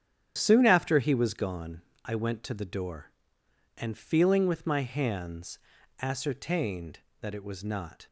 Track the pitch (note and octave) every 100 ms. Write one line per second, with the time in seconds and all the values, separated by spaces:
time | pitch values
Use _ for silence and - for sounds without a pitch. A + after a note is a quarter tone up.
0 | _ _ _ - - A3+ B3 F3+ - D3+
1 | B2+ B2+ A#2 - G2 F2+ E2 E2+ _ _
2 | - A2+ A#2 A2+ - G#2+ G2 G2 F2+ D#2
3 | - _ _ _ _ _ _ - A#2 G#2+
4 | - D#3+ F3+ G3 F#3 E3 - C#3+ C3 C#3
5 | C3 G2 F2 E2+ E2+ - _ _ _ -
6 | C3+ C3 D3 B2+ - F3 A2+ F2+ E2 -
7 | _ _ G#2+ G2+ G2 F#2+ G#2 G#2 E2 -
8 | -